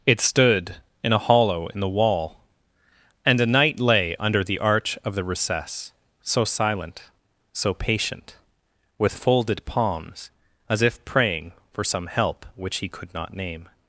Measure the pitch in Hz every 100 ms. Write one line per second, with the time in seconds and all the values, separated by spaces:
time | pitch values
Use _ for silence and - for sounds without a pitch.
0 | - 117 - - 127 101 87 - _ _
1 | 117 110 - 120 110 85 82 98 98 98
2 | 110 90 80 - _ _ _ _ _ _
3 | _ _ 143 123 117 131 151 - 123 110
4 | 87 - 107 104 95 98 107 107 - -
5 | 113 98 90 90 - 82 - - - _
6 | _ _ - 127 110 - 107 101 82 -
7 | - _ _ _ _ - 104 92 - 110
8 | - - - - _ _ _ _ _ _
9 | 104 - - 127 110 101 - - 110 82
10 | 80 - - _ _ _ _ 107 117 -
11 | - 135 113 80 80 - _ - 101 95
12 | 87 - 98 - - - 92 - 98 -
13 | 87 82 85 95 92 82 87 _